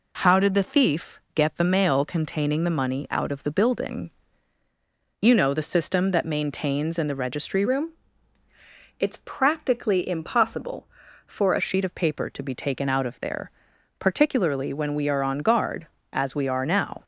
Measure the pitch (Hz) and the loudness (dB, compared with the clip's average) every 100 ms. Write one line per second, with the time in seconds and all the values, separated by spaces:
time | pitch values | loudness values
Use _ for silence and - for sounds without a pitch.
0 | _ - 185 185 196 196 190 285 233 147 | _ 0 4 4 4 2 2 2 4 0
1 | - - _ - 151 - 175 185 185 139 | -6 -20 _ 0 0 2 2 4 4 2
2 | 143 165 156 156 147 151 170 156 131 131 | 0 -2 -2 -2 0 0 0 0 0 -2
3 | - - 143 139 151 156 233 247 - 80 | -4 -4 -2 -4 -2 2 2 0 -4 -6
4 | 175 _ _ _ _ _ _ _ _ _ | -8 _ _ _ _ _ _ _ _ _
5 | _ _ 220 233 139 143 - 170 - 185 | _ _ 4 6 4 0 0 0 2 0
6 | 190 180 160 151 147 - 147 139 156 165 | 2 0 0 -2 -2 -2 -2 0 0 -2
7 | 147 135 127 147 - 190 208 269 330 _ | -2 -2 -4 -4 -2 0 0 0 -2 _
8 | _ _ _ _ _ _ - - - _ | _ _ _ _ _ _ -20 -20 -20 _
9 | 202 - - - 269 320 - 233 - 190 | -4 -4 -14 0 0 2 -2 -2 0 0
10 | - 165 - 240 220 156 - - _ - | 0 -6 -2 0 0 -2 -6 -10 _ -20
11 | - - _ - 196 - - 190 185 - | -20 -20 _ -2 0 2 0 -2 -2 -2
12 | 160 143 - - 139 127 143 131 139 135 | -2 0 -6 -6 -8 -4 -4 -2 0 0
13 | 127 - - 50 - _ _ _ _ _ | -2 -6 -8 -6 -10 _ _ _ _ _
14 | 190 - 208 254 175 135 143 143 147 147 | 0 4 2 4 0 0 -4 -2 -2 0
15 | 147 139 135 139 151 233 127 - 160 _ | 0 0 0 0 2 2 0 -6 -12 _
16 | _ - 135 147 135 131 135 196 - - | _ -4 -2 -2 -2 -2 0 0 -2 -8